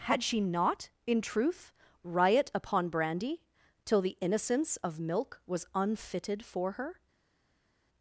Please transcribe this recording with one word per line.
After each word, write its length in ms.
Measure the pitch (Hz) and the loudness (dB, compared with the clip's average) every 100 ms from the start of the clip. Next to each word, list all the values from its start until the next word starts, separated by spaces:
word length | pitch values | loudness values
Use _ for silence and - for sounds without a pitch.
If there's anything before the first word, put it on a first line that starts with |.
Had 180 | - 262 | 0 0
she 180 | - 226 | 2 0
not, 480 | 196 170 190 392 - _ | 2 2 2 0 -10 _
in 160 | - 233 | 0 0
truth, 500 | - 214 277 370 - _ - _ | 2 0 0 -2 -14 _ -20 _
riot 460 | 175 175 180 240 294 | -4 4 6 6 2
upon 340 | 196 - 196 175 | -6 0 0 2
brandy, 540 | 160 160 170 240 339 _ _ _ _ | 0 0 -2 -4 -6 _ _ _ _
till 160 | - 214 | 2 2
the 160 | 185 - | 2 -2
innocence 580 | 180 214 - 247 311 - | 0 0 0 0 0 -4
of 220 | 180 160 | -6 -4
milk 420 | 160 180 - - | -2 -2 -4 -12
was 220 | - 180 - | -6 -6 -4
unfitted 680 | 190 202 220 - 180 - 208 | -2 -2 -4 -6 -6 -4 -8
for 280 | - 180 185 | -6 -4 -4
her? 280 | 190 277 381 _ _ _ _ _ _ _ _ _ _ | -4 -10 -10 _ _ _ _ _ _ _ _ _ _